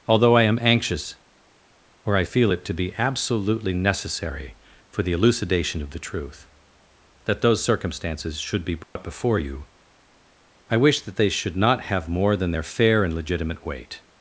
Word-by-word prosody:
Although 120 +1 +6
I 120 - +8
am 110 +1 +3
anxious, 115 -1 +2 0.9
or 100 -2 +1
I 95 - +3
feel 110 +4 +2
it 90 -1 -2
to - - -4
be 90 +1 -4
absolutely 110 -5 0
necessary 95 +1 -3 0.3
for - - -2
the 90 - -2
elucidation 90 -4 +1
of 70 - -9
the - - -10
truth, - - -10 0.8
that - - -2
those - - +4
circumstances 80 -1 -3
should 100 +6 -3
be 90 - -3
brought 80 - -13
before 115 -4 -1
you, 70 -1 -9 1.0
I 115 - +3
wish 145 +4 +5
that 100 -3 -13
they 105 -3 +3
should - - -2
not 120 +6 +3
have 95 -5 -3
more 100 +5 +2
than 90 -3 -2
their 80 -2 -3
fair 110 +5 +3
and 85 -4 -1
legitimate 80 0 -5
weight. - - -10
100 Hz, 170 wpm, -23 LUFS, 85-115 Hz, 1.0 s, I